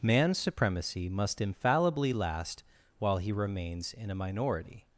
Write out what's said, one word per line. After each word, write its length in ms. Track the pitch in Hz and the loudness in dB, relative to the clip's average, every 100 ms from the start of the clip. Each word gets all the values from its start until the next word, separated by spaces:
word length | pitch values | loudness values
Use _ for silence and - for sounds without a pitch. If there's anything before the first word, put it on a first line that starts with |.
Man's 360 | 113 120 165 185 | 6 6 6 2
supremacy 680 | - - 110 90 - 92 90 | -2 2 2 2 -4 -4 -4
must 320 | 95 101 - | 0 -2 0
infallibly 680 | 104 95 123 147 175 143 139 | -4 0 2 4 2 2 0
last 520 | 120 87 80 82 - _ _ _ _ | 0 -2 -4 -8 -12 _ _ _ _
while 160 | 107 95 | 0 0
he 160 | 95 | 0
remains 600 | 101 101 98 85 87 85 | -2 -2 -2 -4 -6 -8
in 180 | - 107 | -8 -6
a 40 | |
minority. 680 | 95 95 98 135 85 - - _ | -4 -4 -2 -2 -2 -6 -16 _